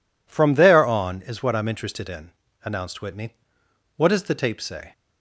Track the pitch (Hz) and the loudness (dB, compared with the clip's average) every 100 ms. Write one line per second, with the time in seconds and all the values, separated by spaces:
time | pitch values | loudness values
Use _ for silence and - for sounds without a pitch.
0 | _ _ _ - 151 139 185 165 120 110 | _ _ _ 0 2 6 8 8 4 0
1 | 92 92 107 113 127 110 110 110 - - | -2 -6 -10 -6 -4 -2 -4 -6 -8 -10
2 | 92 85 85 _ _ _ 110 101 90 - | -10 -12 -16 _ _ _ -8 -8 -8 -10
3 | 101 98 113 _ _ _ _ _ _ - | -12 -10 -14 _ _ _ _ _ _ 0
4 | 165 202 - 143 127 107 - 80 - _ | 2 2 -2 -4 -2 -4 -12 -14 -16 _
5 | _ _ | _ _